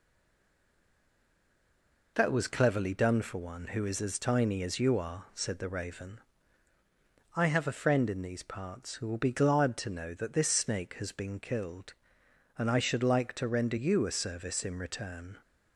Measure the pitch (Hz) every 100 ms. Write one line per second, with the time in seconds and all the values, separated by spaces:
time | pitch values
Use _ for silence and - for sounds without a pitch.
0 | _ _ _ _ _ _ _ _ _ _
1 | _ _ _ _ _ _ _ _ _ _
2 | _ - 202 127 - - 123 104 95 95
3 | 117 117 - 92 87 85 87 113 101 98
4 | 104 - - 123 113 98 90 - 127 113
5 | 85 90 - - - 90 95 92 87 -
6 | 92 110 _ _ _ _ _ _ _ _
7 | _ _ _ - 170 160 143 - 156 143
8 | 113 95 90 90 - - 92 92 - -
9 | 113 113 131 123 143 147 139 117 - 87
10 | 82 87 110 156 156 - - 104 90 -
11 | 101 - 98 101 - 120 90 90 - -
12 | _ _ _ _ _ - 117 123 - 123
13 | 127 127 120 - 120 120 117 117 139 202
14 | 95 - 98 87 90 - 98 90 87 -
15 | 95 87 90 101 _ _ _